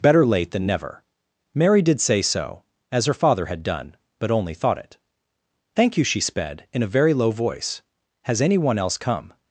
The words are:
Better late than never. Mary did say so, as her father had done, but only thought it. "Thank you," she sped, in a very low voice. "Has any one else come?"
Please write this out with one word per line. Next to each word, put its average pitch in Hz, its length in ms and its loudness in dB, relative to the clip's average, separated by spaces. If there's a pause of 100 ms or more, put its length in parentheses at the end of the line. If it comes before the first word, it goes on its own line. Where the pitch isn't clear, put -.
Better 151 240 6
late 95 260 0
than 92 140 -4
never. 90 380 -4 (500)
Mary 190 280 4
did 160 200 2
say 104 200 2
so, - 420 -6 (280)
as 123 140 0
her 143 80 0
father 117 320 2
had 82 160 -8
done, 82 340 -6 (240)
but 110 120 -4
only 98 220 0
thought 117 240 -2
it. - 200 -20 (800)
"Thank 233 220 2
you," 156 60 2
she - 160 -2
sped, 80 540 -6
in 123 80 -2
a 110 60 0
very 139 260 2
low 117 180 2
voice. 107 500 -6 (420)
"Has 117 180 -2
any 185 160 2
one 139 220 0
else 92 180 -4
come?" 90 360 -6 (160)